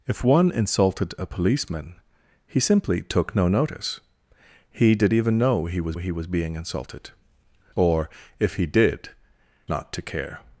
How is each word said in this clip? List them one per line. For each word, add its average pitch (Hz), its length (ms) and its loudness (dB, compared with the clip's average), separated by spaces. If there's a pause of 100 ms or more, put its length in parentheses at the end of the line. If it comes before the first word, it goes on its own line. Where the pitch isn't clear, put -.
If - 160 -4
one 160 280 4
insulted 95 640 0
a 92 80 -6
policeman, 87 720 -4 (520)
he - 120 -2
simply 127 420 2
took - 340 -2
no 90 120 4
notice. 113 520 -2 (720)
He 113 240 4
did 104 180 2
even 113 260 2
know 117 260 0
he 87 160 -4
was 82 160 -4
he 87 160 -6
was 82 160 -6
being 82 300 -4
insulted; - 540 -10 (680)
or, 82 320 2 (320)
if 104 160 0
he 92 100 0
did, 107 440 0 (580)
not 69 240 -6
to - 100 -10
care. 71 380 -8 (200)